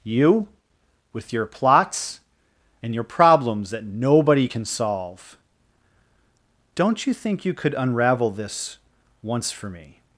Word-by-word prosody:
"You, 150 - +3 0.7
with - - -12
your - - -2
plots - - +2 0.6
and 115 0 -7
your 115 +1 -4
problems 120 - +4
that 110 -1 -8
nobody 135 +5 +3
can 115 -3 -7
solve; 95 -7 -6 1.4
don't 215 +9 0
you 260 - 0
think 220 -6 -6
you 180 - -1
could 150 -1 -3
unravel 125 -2 +1
this 105 +1 -8 0.4
once 115 +2 -4
for 105 - -12
me?" 80 -6 -18
120 Hz, 125 wpm, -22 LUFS, 110-155 Hz, 1.4 s, problems